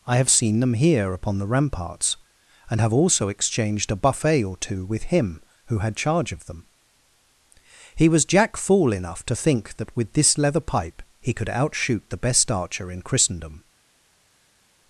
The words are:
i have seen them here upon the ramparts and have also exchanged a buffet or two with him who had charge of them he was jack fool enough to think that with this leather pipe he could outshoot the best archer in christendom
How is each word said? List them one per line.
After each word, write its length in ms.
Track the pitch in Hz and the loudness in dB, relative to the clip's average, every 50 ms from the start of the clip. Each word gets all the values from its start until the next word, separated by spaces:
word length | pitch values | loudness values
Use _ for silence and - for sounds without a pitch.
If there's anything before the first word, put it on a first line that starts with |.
| _ | _
i 100 | - 123 | 0 2
have 120 | 127 131 - | 2 4 4
seen 300 | - - 123 107 104 113 | 4 4 4 4 2 2
them 140 | 131 127 117 | 2 2 2
here 400 | 107 143 175 160 117 101 95 92 | 4 4 4 4 4 2 0 -2
upon 240 | 90 - 113 101 | -4 -4 -2 -2
the 100 | 98 101 | -2 -2
ramparts 680 | 98 120 135 151 143 - 87 87 85 80 - - - - - - _ _ _ _ _ _ _ _ - | 0 0 0 0 0 -2 -6 -8 -10 -6 -4 -4 -4 -4 -6 -12 _ _ _ _ _ _ _ _ -4
and 120 | 117 - | 0 0
have 120 | 117 110 110 | 2 2 4
also 340 | 131 170 185 - - 110 98 | 4 4 4 2 2 0 -2
exchanged 640 | 101 - - - - - 110 104 104 104 - - | -2 -4 -4 -2 -2 -2 -2 0 -2 -2 -2 -4
a 40 | 110 | -2
buffet 480 | 95 - 139 123 - - 151 160 143 107 | 0 0 0 0 2 0 2 2 2 0
or 140 | 95 92 | -2 -4
two 280 | - - - 101 95 92 | -8 -6 -6 -6 -6 -4
with 180 | 95 110 110 - | -4 -4 -6 -2
him 380 | - 180 175 127 92 80 78 - _ _ _ _ | 0 2 2 2 0 -4 -10 -16 _ _ _ _
who 120 | - 120 101 | -4 -2 -2
had 160 | 98 110 104 | -2 -2 -4
charge 360 | - - 151 160 175 135 - | -2 -2 0 0 0 -2 -4
of 140 | 95 78 - | -8 -12 -12
them 220 | - 82 82 - _ _ _ _ _ _ _ _ _ _ _ _ _ _ _ _ _ _ - _ _ - - - - _ | -16 -16 -16 -18 _ _ _ _ _ _ _ _ _ _ _ _ _ _ _ _ _ _ -20 _ _ -20 -20 -20 -14 _
he 140 | - 160 165 | 4 4 4
was 160 | 160 160 - | 6 4 2
jack 320 | - 160 190 226 - - | 4 4 2 2 2 -2
fool 360 | - - - 190 202 165 123 101 | -8 0 2 4 4 4 2 0
enough 320 | 92 90 85 - - - | -2 -6 -10 -10 -12 -6
to 100 | - 120 | -6 -4
think 420 | - - 160 143 113 - - - | 0 2 2 2 2 -2 -8 -10
that 180 | - - - - | -10 -10 -6 -4
with 180 | 123 117 - - | -4 -4 0 0
this 240 | 156 147 - - | 2 2 2 2
leather 220 | 147 147 143 143 165 | 2 0 0 0 -2
pipe 420 | - - - 113 87 82 _ - - _ _ _ | -4 0 -2 -2 -2 -4 _ -16 -20 _ _ _
he 140 | - 123 117 | -4 -4 -4
could 160 | - 110 - | -2 -4 -4
outshoot 600 | 101 117 139 151 - - - - 120 98 _ _ | -2 -2 -2 -2 -2 -4 -2 -2 -2 -4 _ _
the 80 | - | -10
best 320 | - - 123 127 - - - | -4 -4 0 2 2 2 2
archer 400 | 113 92 87 - - - 98 90 | 0 -4 -4 -6 -8 -10 -10 -10
in 120 | 90 90 | -10 -12
christendom 600 | - - - 127 - - 95 82 80 78 73 73 _ _ _ _ _ _ _ _ _ _ _ _ _ _ _ _ _ _ _ _ _ _ _ _ _ | -6 -2 0 0 0 0 -2 -8 -10 -14 -16 -20 _ _ _ _ _ _ _ _ _ _ _ _ _ _ _ _ _ _ _ _ _ _ _ _ _